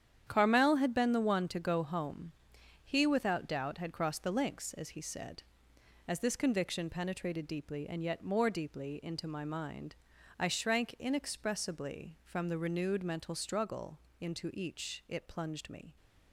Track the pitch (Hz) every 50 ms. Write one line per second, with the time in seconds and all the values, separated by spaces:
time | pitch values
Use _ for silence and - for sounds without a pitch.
0 | _ _ _ - - - - 214 208 220 226 247 269 294 311 269 269 262 233 247
1 | 240 240 233 233 220 214 202 185 180 175 - 180 170 180 170 165 165 143 175 175
2 | 151 143 - - 175 165 - - - - - - - - - - - - - 277
3 | 294 294 285 254 - 202 180 - - - 156 139 131 143 - - 180 165 - -
4 | 165 156 151 - - 180 185 254 285 190 - - - - - - 156 - - 156
5 | 151 - - - - - - - - _ _ _ _ _ - - _ - - -
6 | - - 175 - - 247 - - - 269 226 190 175 - - - 170 165 - 175
7 | 180 185 185 - - 175 170 165 156 151 160 151 - - 147 147 147 - 175 170
8 | 165 165 165 - - 185 196 220 233 233 190 175 156 143 - 139 139 139 147 147
9 | - 170 165 156 - 160 151 147 147 151 156 160 156 143 - 139 143 151 - _
10 | _ _ - - - - - - 175 175 - - - 220 226 233 240 - - -
11 | 233 254 277 285 - - - - - 214 214 - - - 165 151 143 139 - -
12 | - 165 160 - _ - - 180 175 175 170 160 165 170 175 175 180 190 196 196
13 | 180 175 165 165 - - 165 - - - 180 208 220 196 - - - - 156 -
14 | - _ _ _ 175 170 170 - - 165 - - 190 151 - - - - - -
15 | _ - 175 165 - - - 175 160 160 156 151 - - - - - 165 - -
16 | - - _ - _ -